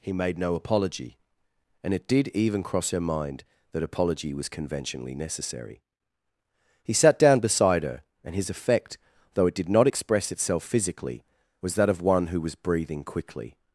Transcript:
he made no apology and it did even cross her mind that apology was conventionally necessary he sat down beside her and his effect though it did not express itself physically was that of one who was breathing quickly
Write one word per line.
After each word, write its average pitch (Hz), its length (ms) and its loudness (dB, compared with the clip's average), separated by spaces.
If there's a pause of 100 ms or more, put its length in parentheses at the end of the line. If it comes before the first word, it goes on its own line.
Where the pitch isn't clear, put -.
he 101 100 -8
made 90 260 -2
no 87 180 -2
apology 85 600 -2 (680)
and 95 100 -2
it 92 140 -4
did 135 220 2
even 104 340 0
cross - 280 -2
her 90 100 -2
mind 78 420 -4 (280)
that 80 120 -2
apology 78 500 -2
was 71 160 -8
conventionally 67 680 -8
necessary 60 640 -10 (1000)
he - 100 -4
sat 151 240 6
down 139 220 8
beside 95 440 4
her 65 180 -8 (220)
and 82 120 -10
his 98 140 -2
effect - 480 -2 (360)
though 92 140 4
it 87 80 0
did 87 140 -4
not 110 180 6
express - 460 0
itself 87 320 -2
physically 87 600 -4 (380)
was 90 140 -4
that 104 140 4
of 87 120 0
one 90 260 4
who 87 120 -2
was 80 140 -4
breathing 82 500 -2
quickly - 520 -10 (180)